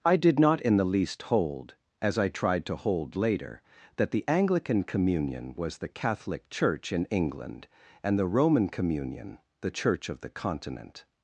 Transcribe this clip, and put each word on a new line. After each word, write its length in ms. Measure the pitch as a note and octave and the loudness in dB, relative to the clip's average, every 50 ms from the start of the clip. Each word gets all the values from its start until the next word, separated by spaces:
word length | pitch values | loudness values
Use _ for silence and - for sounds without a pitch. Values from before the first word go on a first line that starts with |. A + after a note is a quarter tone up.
| _ | _
I 140 | E3+ F#3 | 4 2
did 220 | E3+ - E3+ C#3+ C#3 | 6 6 4 6 6
not 220 | D#3 D3+ D#3+ D3 | 6 6 4 2
in 160 | - A#2+ G#2 | 4 4 4
the 80 | G2 F#2+ | 4 4
least 360 | F#2 F#2+ G2 F#2 - - - - | 4 2 2 2 0 -4 -12 -2
hold, 520 | - B2 G#2+ F2 D2+ C#2+ C2+ B1+ - - _ _ _ _ _ | 0 2 2 2 0 -4 -8 -12 -16 -20 _ _ _ _ _
as 160 | - G#2 F#2+ | -2 -2 0
I 100 | A2+ G2+ | 2 0
tried 380 | F#2+ F#2+ - - F#2+ F#2 F2+ E2 | 0 -2 -2 0 0 0 0 -2
to 100 | - F#2 | -4 -8
hold 400 | E2+ - A2 F#2+ E2 D#2 B1+ - | -4 -2 -2 -2 -2 -4 -4 -4
later, 460 | F#2+ G#2+ A2+ G#2 D2 B1+ A#1+ A1+ - _ _ _ - - - _ | -2 0 0 0 -2 -4 -10 -14 -16 _ _ _ -20 -20 -14 _
that 120 | - A2 G2 | -2 0 0
the 140 | - A2 - | 0 -2 0
Anglican 540 | - D#3 F3+ G3 F#3 F#3 E3+ - - B2 G#2 | 0 0 2 2 2 2 0 0 0 0 0
communion 720 | F2+ - - G2+ F#2 F#2 F2+ D#2+ D2 C#2 C2 B1+ B1 C2 B1 | 0 0 0 0 2 2 2 2 0 -2 -4 -6 -10 -10 -8
was 220 | - E2+ E2 D#2+ | -6 -6 -6 -6
the 160 | - - E2 _ | -8 -12 -12 _
"Catholic 560 | - - A#2+ G#2+ - - G#2 E2+ - _ _ | -4 -2 -2 -2 -2 -6 -8 -8 -8 _ _
Church" 420 | - - - A#2 D#2+ D2 - - | -4 -2 0 0 0 -2 -6 -4
in 140 | F#2+ E2+ F2 - | -2 -2 -2 0
England, 560 | G#2+ F#2+ E2 C#2+ C2+ C2+ B1+ C2 A1+ A#1 - _ _ _ - - - _ | 0 0 0 0 -2 -8 -12 -12 -12 -14 -18 _ _ _ -20 -20 -20 _
and 160 | - G2+ G2+ | -2 -2 0
the 80 | G2 G2 | 0 0
Roman 420 | F2+ F#2 B2 D3 E3 D#3 B2+ G2+ | 2 2 2 4 4 4 4 2
communion 680 | E2+ - - F#2 E2+ D#2 D2 C#2 C2 B1+ B1 A1 G1+ - - _ _ _ _ | 0 0 -2 -2 0 0 -2 -4 -6 -8 -10 -12 -14 -16 -16 _ _ _ _
the 100 | - F#2 | -8 -6
Church 380 | - - - B2+ F#2 E2+ - | -6 -2 0 0 0 0 -4
of 140 | - D2+ - | -10 -10 -10
the 80 | - C2 | -12 -14
Continent. 760 | _ - - G#2 E2 C#2+ - - B1+ A#1 A1 - _ - - _ _ _ | _ -6 -4 -4 -4 -4 -8 -10 -10 -12 -12 -16 _ -20 -20 _ _ _